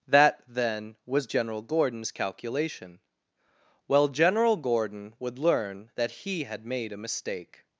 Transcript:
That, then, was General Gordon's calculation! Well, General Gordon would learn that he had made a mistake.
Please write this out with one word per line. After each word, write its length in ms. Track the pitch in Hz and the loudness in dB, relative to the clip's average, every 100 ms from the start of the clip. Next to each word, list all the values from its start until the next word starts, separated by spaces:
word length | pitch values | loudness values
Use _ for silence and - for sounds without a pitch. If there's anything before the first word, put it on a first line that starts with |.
| - | 6
That, 360 | 143 147 - _ | 6 6 4 _
then, 480 | 120 120 107 107 113 | -2 -2 -2 -8 -16
was 220 | - 139 131 | -2 -2 0
General 360 | 127 113 110 | -2 -2 -6
Gordon's 500 | 117 160 139 117 110 | -2 0 0 -2 -10
calculation! 880 | - 98 - 120 135 156 - 92 87 _ _ _ _ _ _ _ _ - | -4 -4 -4 -6 -4 -4 -6 -16 -18 _ _ _ _ _ _ _ _ 2
Well, 200 | 139 147 | 4 4
General 480 | 139 165 214 233 202 | 4 4 4 2 2
Gordon 580 | 127 117 107 104 101 _ | 0 0 0 -6 -14 _
would 200 | 123 123 | -8 0
learn 520 | 160 139 101 98 113 - | 0 0 -2 -10 -12 -4
that 160 | 117 | -4
he 320 | - 196 185 | -4 -8 -6
had 220 | 120 107 110 | -6 -10 -6
made 260 | 127 110 | -6 -6
a 60 | 104 | -8
mistake. 680 | 110 - - 95 87 - _ | -8 -8 -6 -8 -10 -20 _